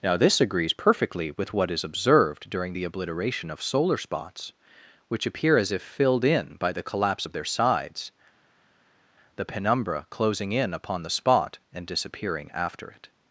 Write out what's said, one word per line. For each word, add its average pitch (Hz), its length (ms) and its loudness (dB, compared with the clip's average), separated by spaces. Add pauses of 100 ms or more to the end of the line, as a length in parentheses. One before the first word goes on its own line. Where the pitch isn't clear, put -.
Now 90 140 2
this 117 240 6
agrees 92 320 2
perfectly 87 580 2
with 92 220 -4
what 92 160 2
is 85 140 -4
observed 90 680 2
during 90 260 -4
the 90 120 -4
obliteration 85 640 -4
of 76 120 -8
solar 156 360 2
spots, - 560 -8 (560)
which 117 160 -2
appear 151 320 4
as 98 140 2
if 95 100 -2
filled 127 420 2
in 131 360 2
by 90 120 2
the 92 120 -6
collapse 101 440 0
of 82 80 -10
their 78 120 -6
sides, 98 680 0 (1200)
the 98 100 -4
penumbra 98 640 0
closing 104 420 0
in 113 220 0
upon 85 300 -6
the 82 60 -10
spot 104 480 2 (160)
and 87 140 -10
disappearing 82 680 -6
after - 340 -6
it." - 220 -20 (220)